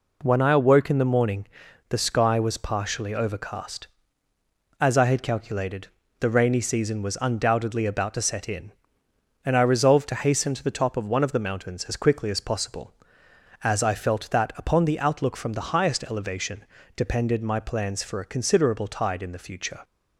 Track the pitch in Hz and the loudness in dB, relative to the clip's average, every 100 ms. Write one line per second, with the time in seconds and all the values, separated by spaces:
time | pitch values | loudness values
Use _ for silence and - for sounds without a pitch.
0 | _ _ 127 123 135 147 127 139 135 143 | _ _ 2 4 4 4 8 6 6 0
1 | 127 123 117 98 101 - - _ _ 117 | 2 2 2 -2 -8 -18 -20 _ _ -4
2 | - - 113 113 113 - - 104 101 - | 0 2 4 4 0 -2 -4 -4 -4 -6
3 | 104 107 113 104 - - - - - _ | -6 -2 -2 -4 -8 -10 -10 -14 -16 _
4 | _ _ _ _ _ _ _ _ 143 127 | _ _ _ _ _ _ _ _ 2 4
5 | 123 131 - 113 - 104 95 95 - _ | 4 2 0 -4 -4 -6 -6 -8 -14 _
6 | _ _ 120 120 120 123 110 117 107 110 | _ _ 2 4 4 2 0 -2 -2 -2
7 | 101 - 127 113 113 113 113 113 107 101 | -4 -2 -2 0 2 2 0 -2 -2 -2
8 | 98 - - 101 - 90 101 _ _ _ | -4 -2 -4 -6 -8 -10 -12 _ _ _
9 | _ _ _ _ 135 127 123 127 135 143 | _ _ _ _ 0 4 4 6 6 6
10 | - 120 143 143 143 135 139 - 127 - | 4 -2 0 0 -2 -4 -4 -2 -2 -2
11 | 104 123 139 127 98 95 - 90 - - | -2 0 0 0 -4 -6 -8 -10 -10 0
12 | 151 143 107 98 - 110 - 87 - _ | 2 2 -2 -4 -4 -6 -4 -10 -14 _
13 | _ _ _ _ _ - 113 104 117 101 | _ _ _ _ _ -4 -2 2 0 0
14 | - 107 - 120 113 - - 160 170 151 | 0 -2 0 0 0 -4 0 2 2 2
15 | 143 151 131 - 123 110 - 165 185 127 | -2 0 -4 -2 -6 -6 -2 0 0 -2
16 | - 110 98 95 - 101 - - - - | -6 -6 -4 -6 -6 -10 -16 -20 -20 -6
17 | 123 123 117 117 110 110 - 113 101 98 | -2 0 0 0 0 -4 -4 -4 -4 -6
18 | - 101 92 135 113 190 139 107 101 - | -6 -8 -6 -6 2 4 4 0 -6 -2
19 | 107 92 92 90 - 92 - - - _ | -4 -4 -8 -12 -12 -10 -10 -10 -20 _
20 | _ | _